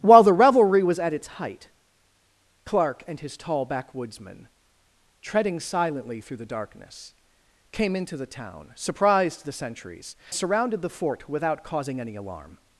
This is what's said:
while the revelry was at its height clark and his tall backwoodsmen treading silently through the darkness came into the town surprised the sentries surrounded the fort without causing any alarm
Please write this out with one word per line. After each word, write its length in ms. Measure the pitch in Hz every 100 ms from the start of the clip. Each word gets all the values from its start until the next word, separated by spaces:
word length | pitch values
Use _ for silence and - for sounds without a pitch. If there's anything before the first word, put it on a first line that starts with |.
while 220 | 202 226
the 100 | 208
revelry 500 | 180 262 254 202 196
was 140 | 185 175
at 160 | 170
its 140 | 151 -
height 420 | - 139 - - _ _ _ _ _ _ _ _ _
clark 380 | - 208 156 123 -
and 120 | 151
his 180 | 147 -
tall 300 | 170 151 127
backwoodsmen 800 | 135 - 135 120 - 95 95 113 _ _ _ _ _ _ _
treading 380 | - 214 208 170
silently 640 | - 180 170 139 120 113
through 160 | - 120
the 80 |
darkness 680 | 110 113 104 101 98 - - _ _ _ _ _ _
came 240 | - 208
into 220 | 190 180 147
the 80 |
town 460 | 131 - 107 78 76
surprised 680 | - - 151 202 196 180 -
the 60 | 147
sentries 640 | - 127 117 90 85 - - -
surrounded 480 | - 180 208 247 208
the 80 | 170
fort 380 | - 160 123 -
without 360 | 147 160 151
causing 340 | - 156 139 131
any 160 | 117
alarm 460 | 104 98 85 73 - _